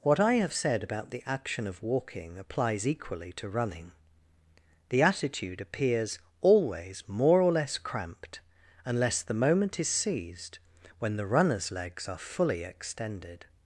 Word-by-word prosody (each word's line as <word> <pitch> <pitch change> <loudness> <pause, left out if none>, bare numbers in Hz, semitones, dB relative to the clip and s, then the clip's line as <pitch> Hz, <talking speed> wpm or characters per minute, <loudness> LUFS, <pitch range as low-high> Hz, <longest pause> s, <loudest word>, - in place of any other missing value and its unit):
What 145 +3 +5
I 220 +4 +6
have 200 -9 +2
said 115 - +1
about 105 0 -7
the 125 - -8
action 135 -4 -3
of 90 -1 -10
walking 110 -8 -4
applies 105 +3 -2
equally 90 - -5
to 105 - -9
running. 95 -6 -4 1.0
The 125 - +4
attitude 145 - +1
appears 115 - -1 0.2
always 95 - +4
more 140 - +6
or 180 -1 +6
less 155 -4 0
cramped - - -9 0.4
unless 120 +1 +1
the 120 - -5
moment 170 - +3
is 165 - +1
seized 90 - -2 0.4
when 105 +3 -3
the 105 -1 -4
runner's 120 - +3
legs 90 -1 -8
are - - -7
fully 85 - -1
extended. 90 -1 -9
115 Hz, 145 wpm, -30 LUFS, 95-145 Hz, 1.0 s, I